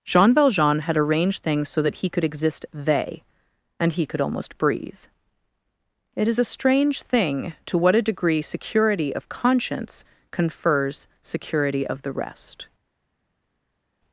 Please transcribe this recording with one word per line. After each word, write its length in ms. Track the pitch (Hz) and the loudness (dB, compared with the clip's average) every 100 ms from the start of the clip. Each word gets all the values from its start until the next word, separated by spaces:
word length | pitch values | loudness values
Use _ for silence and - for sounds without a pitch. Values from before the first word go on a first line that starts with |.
Jean 300 | - 180 208 | 4 6 6
Valjean 460 | 254 285 180 151 151 | 6 4 4 2 2
had 180 | 156 156 | 0 0
arranged 460 | 151 160 180 - | 2 2 0 -2
things 260 | 160 147 143 | -2 -2 -2
so 120 | - | -2
that 140 | 147 | -2
he 140 | - 175 | -2 -4
could 140 | - | -2
exist 420 | 160 147 156 - - | -2 0 -2 -2 -12
they, 500 | 151 143 139 - - _ _ _ _ _ _ | -6 0 0 -2 -10 _ _ _ _ _ _
and 140 | 170 | -2
he 120 | 160 | 0
could 140 | 151 - | -4 -2
almost 380 | 147 - - - | -2 -4 -8 -2
breathe. 420 | 151 - - - _ _ _ _ _ _ _ _ _ _ _ | 0 0 -8 -14 _ _ _ _ _ _ _ _ _ _ _
It 120 | - 214 | -2 0
is 120 | 226 | 2
a 40 | |
strange 600 | 240 - 262 269 285 277 | 0 0 2 4 2 -2
thing 520 | - 247 165 139 117 - - | -2 0 0 -2 -6 -10 -4
to 100 | 170 | 2
what 180 | 175 | 4
a 60 | 214 | 4
degree 400 | 220 185 170 156 | 2 0 0 0
security 720 | - - - 220 220 196 147 | -2 -10 -2 0 2 0 -2
of 160 | - _ | -4 _
conscience 760 | - 247 262 - 123 - - - _ _ | -2 2 2 0 -6 -8 -14 -20 _ _
confers 760 | - 170 - 170 147 139 143 - _ | -2 -2 0 0 2 0 -6 -18 _
security 640 | - 151 - 156 143 139 | -10 -10 -4 -2 0 -2
of 180 | - 139 | -4 -6
the 100 | 139 | -6
rest. 560 | 127 110 - - - - _ _ _ _ _ _ _ _ _ _ _ _ _ _ | -6 -8 -10 -20 -20 -20 _ _ _ _ _ _ _ _ _ _ _ _ _ _